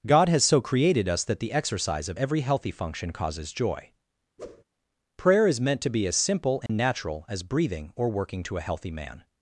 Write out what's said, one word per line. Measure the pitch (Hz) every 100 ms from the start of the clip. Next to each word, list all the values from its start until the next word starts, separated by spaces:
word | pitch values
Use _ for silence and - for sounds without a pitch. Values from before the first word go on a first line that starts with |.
| 110
God | 147 180
has | 160
so | - 147
created | - 127 160 143 92
us | 87
that | - 104
the | 113
exercise | 135 - 101 - 78 76
of |
every | 87 135 156
healthy | 131 139 98
function | - 85 - 85
causes | - 80 78 76
joy. | - 113 73 - _ _ _ _ _ - - _ _ _ _ _ -
Prayer | 180 196 214
is | 120
meant | 131 139
to | 139
be | 113
as | 95 -
simple | - 196 135 135
and | -
natural | 110 127 - 82 78 -
as | 98
breathing | 90 135 156 82 78
or | - 120
working | 101 95 92
to | 87 90
a |
healthy | 82 80 92
man. | 80 69 67 _ _